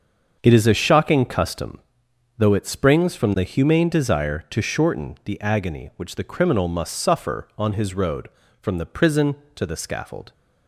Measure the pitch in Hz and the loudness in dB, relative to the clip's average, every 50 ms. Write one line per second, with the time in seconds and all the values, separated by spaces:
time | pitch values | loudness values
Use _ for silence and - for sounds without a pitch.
0 | _ _ _ _ _ _ _ _ - 120 117 113 104 117 104 - - - 165 151 | _ _ _ _ _ _ _ _ 6 6 6 8 6 4 2 2 4 4 4 4
1 | 156 - 160 135 123 - - - 85 - - - 64 52 50 - _ _ _ _ | 6 4 2 2 2 0 0 -2 -2 -2 -4 -10 -10 -10 -10 -18 _ _ _ _
2 | _ _ _ _ _ _ _ - 110 104 101 95 - - - - - 135 147 165 | _ _ _ _ _ _ _ 0 2 2 2 2 -2 -6 -8 2 4 4 4 4
3 | 175 175 - - - 107 98 95 92 - - 127 135 151 160 165 170 170 170 165 | 2 0 -2 -2 0 0 0 0 -2 -2 0 0 2 2 4 2 2 2 0 -2
4 | 135 113 90 76 73 73 73 78 - _ - 110 101 - - - 156 - - - | 0 0 -2 -2 0 -4 -4 -6 -10 _ -6 -4 -4 -2 -2 0 0 0 -2 -4
5 | 73 65 - _ _ - 104 - 104 104 110 107 90 90 76 65 64 71 _ - | -8 -10 -12 _ _ -10 -10 -6 -4 -2 -2 -2 -2 -4 -8 -8 -12 -16 _ -14
6 | 90 - - - 92 - - - 180 180 139 101 90 85 85 87 82 - - - | -12 -10 -8 -10 -10 -10 -4 -2 0 0 2 0 0 -2 -2 -4 -6 -6 -8 -4
7 | - 190 170 - - - 60 53 - _ _ - 104 107 98 107 107 95 92 95 | -2 -2 -2 0 -2 -6 -6 -6 -10 _ _ -4 -4 -2 -2 -2 -4 -4 -2 -2
8 | 95 85 73 65 - - _ _ _ _ _ _ _ - 95 85 82 - _ - | -2 -2 -2 -6 -10 -14 _ _ _ _ _ _ _ -6 -4 -4 -6 -8 _ 0
9 | 170 165 147 151 147 143 139 - _ _ _ - 104 78 80 - - - - 52 | 0 2 2 2 0 0 -2 -6 _ _ _ -8 -6 -6 -6 -10 -8 -8 -8 -10
10 | - - - 50 50 - _ _ _ _ _ _ _ | -8 -12 -14 -16 -16 -18 _ _ _ _ _ _ _